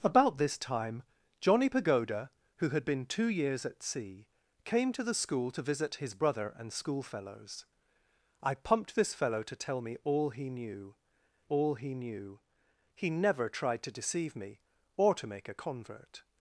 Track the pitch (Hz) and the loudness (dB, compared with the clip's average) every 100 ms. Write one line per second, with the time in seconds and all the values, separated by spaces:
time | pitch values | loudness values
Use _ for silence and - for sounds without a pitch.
0 | 208 247 240 139 147 - - 120 113 117 | 8 6 6 4 0 0 -4 -2 -2 -6
1 | - _ _ _ 180 226 269 262 160 131 | -12 _ _ _ 4 6 6 2 4 4
2 | 113 104 131 _ _ _ 156 151 - 135 | 4 -4 -6 _ _ _ 0 0 0 -2
3 | 127 - 226 190 139 131 127 - - 139 | -2 0 0 2 0 0 -4 -8 -8 -6
4 | 101 95 107 _ _ _ - 233 254 240 | -8 -14 -20 _ _ _ 0 2 2 0
5 | 233 226 - 135 123 - 131 143 147 - | -2 -2 0 0 0 -2 -2 -2 -2 -4
6 | 135 95 151 123 104 - 113 - - 139 | -8 0 2 2 -6 -6 -10 -6 -4 -4
7 | 127 110 98 104 104 - - _ _ _ | -4 -8 -10 -14 -14 -16 -16 _ _ _
8 | _ _ _ _ 139 139 - 226 202 - | _ _ _ _ -4 -4 2 2 2 0
9 | 202 - 131 110 110 - - 131 117 120 | 0 2 0 0 -4 -8 -4 -4 -4 -4
10 | 147 147 147 117 135 123 117 101 98 - | 0 2 0 -2 -8 -6 -8 -8 -12 -18
11 | _ _ _ _ _ 143 151 143 143 131 | _ _ _ _ _ 2 2 0 -4 -6
12 | 120 104 101 98 _ _ _ _ _ - | -6 -6 -8 -14 _ _ _ _ _ -4
13 | 180 160 202 143 113 - 135 117 - 113 | -2 2 2 2 -2 0 -2 -2 -6 -6
14 | - 175 160 120 101 107 _ _ _ - | -4 -2 -4 -6 -12 -14 _ _ _ 4
15 | 202 175 113 101 - 101 170 127 107 110 | 4 4 -4 -8 -8 -8 -6 -8 -10 -16
16 | - - _ _ | -18 -20 _ _